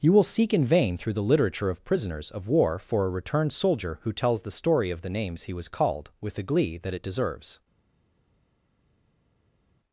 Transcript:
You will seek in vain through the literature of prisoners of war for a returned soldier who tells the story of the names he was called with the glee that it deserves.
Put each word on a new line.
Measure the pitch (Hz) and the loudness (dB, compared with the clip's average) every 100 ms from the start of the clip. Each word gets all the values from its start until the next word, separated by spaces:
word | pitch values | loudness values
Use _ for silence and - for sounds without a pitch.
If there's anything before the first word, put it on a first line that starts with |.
You | 147 | 8
will | 208 | 6
seek | - - 226 | 6 2 2
in | 196 | 2
vain | 123 170 110 87 | 4 4 2 0
through | - | -2
the | 104 104 | -2 2
literature | 151 104 - 98 | 4 4 0 -2
of | 90 | -4
prisoners | - 185 101 78 - | -2 -2 -2 -6 -8
of | 107 95 | -10 0
war | 160 95 85 | 2 2 0
for | - 110 | -2 0
a | 95 | 0
returned | 92 - 147 156 | -2 -2 -2 0
soldier | - 196 139 90 78 | 0 0 0 -4 -6
who | 113 | -6
tells | 101 123 113 | -2 0 0
the | 104 | -4
story | - 165 156 95 | -4 0 2 0
of | 87 | -4
the | 92 | -4
names | 101 98 85 | -4 -4 -6
he | - | -8
was | 87 85 | -8 -8
called | - 139 76 - _ | -2 -2 -2 -12 _
with | 104 | -8
the | - | -8
glee | 98 160 104 85 | -2 -2 -2 -4
that | 95 | -6
it | 92 | -6
deserves. | 98 101 104 69 - - _ _ _ _ _ _ _ _ _ _ _ _ _ _ _ _ _ _ _ _ _ _ _ | -6 -4 -4 -6 -12 -12 _ _ _ _ _ _ _ _ _ _ _ _ _ _ _ _ _ _ _ _ _ _ _